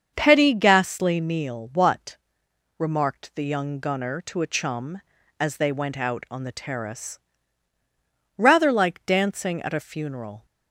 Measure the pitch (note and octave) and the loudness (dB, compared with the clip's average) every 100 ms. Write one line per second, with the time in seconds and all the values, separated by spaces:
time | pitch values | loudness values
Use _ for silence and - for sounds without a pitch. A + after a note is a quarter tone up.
0 | _ - D4 D4 C#4+ A3 G3+ F#3+ F#3 - | _ 0 6 6 6 4 6 6 4 -2
1 | F3+ E3+ E3 E3 C#3 A#2+ A2+ D3+ F3+ - | 0 0 -2 -2 -4 -8 -6 2 2 2
2 | - - _ _ _ _ _ _ D#3+ D#3 | -8 -20 _ _ _ _ _ _ -4 0
3 | C#3+ - - - C#3+ C#3+ C#3+ C#3+ D3 C3+ | -2 -4 -14 -8 -4 -4 -4 -6 -6 -4
4 | B2+ D3 - F#3 D#3+ - D3 A#2+ C3 F#3 | -6 -8 -8 -6 -4 -4 -4 -6 -8 -12
5 | _ _ _ _ D3+ - D3 C#3 C#3+ C3+ | _ _ _ _ -4 0 -2 -2 -6 -4
6 | B2 A#2+ - B2+ B2+ - - B2+ G#2+ A2+ | -4 -4 -8 -10 -10 -10 -8 -8 -8 -10
7 | - - _ _ _ _ _ _ _ _ | -14 -16 _ _ _ _ _ _ _ _
8 | _ _ _ - A#3+ D#4+ D#4 A#3 F3+ - | _ _ _ 2 6 6 4 4 0 -2
9 | - F#3 G3+ - F#3 E3+ - D3+ - D#3+ | 0 2 2 -2 -6 -6 -4 -6 -6 -10
10 | D3+ C3 A2 G#2+ _ _ _ | -8 -8 -10 -14 _ _ _